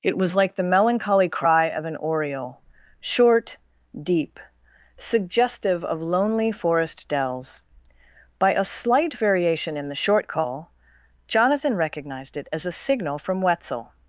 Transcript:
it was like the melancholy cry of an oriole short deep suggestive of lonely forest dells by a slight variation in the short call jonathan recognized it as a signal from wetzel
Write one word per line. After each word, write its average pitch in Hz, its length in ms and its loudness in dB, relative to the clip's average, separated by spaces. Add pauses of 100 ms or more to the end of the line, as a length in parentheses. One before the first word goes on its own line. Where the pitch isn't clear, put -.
it 190 140 0
was 180 180 0
like 190 200 2
the 190 80 -4
melancholy 196 640 2
cry 165 380 2
of 156 180 -6
an 160 100 -8
oriole 143 640 -4 (400)
short 233 580 2 (440)
deep 160 380 -2 (580)
suggestive 202 880 0
of 160 180 -4
lonely 214 500 0
forest 165 580 -2
dells 131 540 -4 (760)
by 190 160 4
a 196 100 2
slight 269 500 2
variation 175 640 0
in 143 140 -6
the 139 60 -8
short 208 300 2
call 131 460 -6 (560)
jonathan 254 480 2
recognized 143 600 -4
it 139 140 -8
as 160 140 -4
a 180 60 0
signal 196 460 0
from 190 240 -4
wetzel 165 500 -2 (160)